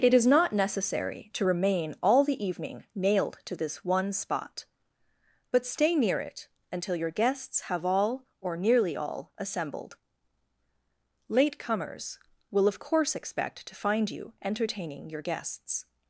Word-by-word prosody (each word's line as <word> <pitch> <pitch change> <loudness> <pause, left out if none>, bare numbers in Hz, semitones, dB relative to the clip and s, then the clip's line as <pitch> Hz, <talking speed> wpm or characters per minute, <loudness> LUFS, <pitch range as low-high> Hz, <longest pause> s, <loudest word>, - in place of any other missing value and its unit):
It 250 0 +7
is 245 -2 +7
not 305 +7 +7
necessary 200 +1 -1
to 200 - 0
remain 180 -4 +2
all 235 +9 +7
the 280 -5 -1
evening 180 -3 -5
nailed 195 +1 +2
to 180 - -5
this 155 +1 -5
one 190 +2 +1
spot, 195 - -3 0.9
but 250 0 +3
stay 310 +6 +3
near 230 -10 +3
it - - -9 0.2
until 180 0 -3
your 165 -1 -2
guests 255 - 0
have 180 -1 -3
all 205 +8 +2 0.2
or 180 -3 -3
nearly 230 +7 +4
all - - -6
assembled. - - -5 1.3
Late 280 +5 +4
comers 225 -5 -4 0.3
will 200 -1 +5
of 205 - +1
course 320 -3 +2
expect - - -5
to - - -12
find 210 0 0
you - - -10
entertaining 195 -9 -3
your 155 -1 -8
guests. - - -4
200 Hz, 145 wpm, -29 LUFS, 185-250 Hz, 1.3 s, It